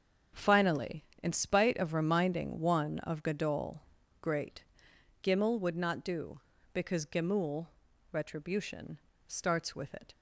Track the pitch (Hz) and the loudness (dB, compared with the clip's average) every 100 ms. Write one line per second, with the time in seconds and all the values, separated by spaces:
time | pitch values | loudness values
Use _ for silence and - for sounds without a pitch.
0 | _ _ _ - - 202 196 147 117 151 | _ _ _ -2 6 6 6 2 -2 -8
1 | - - 175 - - 202 226 - 160 160 | -14 -6 -2 -2 2 4 4 2 0 0
2 | 156 170 185 165 139 170 165 165 151 156 | 2 4 2 0 -4 -2 2 2 0 -4
3 | - 156 160 151 156 147 - 156 - - | -6 -4 -4 -2 0 0 -4 -10 -18 -20
4 | _ _ 165 147 - - - _ - - | _ _ -4 -4 -4 -14 -20 _ -20 -20
5 | _ _ 190 190 214 233 180 165 175 165 | _ _ 2 4 4 2 0 0 -2 -2
6 | 180 170 95 - _ _ _ 180 - 175 | -4 -4 -6 -12 _ _ _ -6 -2 -2
7 | 151 175 170 202 160 147 170 _ _ _ | -2 -2 0 0 0 -4 -8 _ _ _
8 | _ 156 - 156 160 196 - - - 156 | _ -6 -4 -8 -4 -4 -4 -10 -12 -14
9 | _ _ _ - 185 165 - 143 139 - | _ _ _ -2 0 0 -2 -8 -10 -10
10 | - - | -16 -20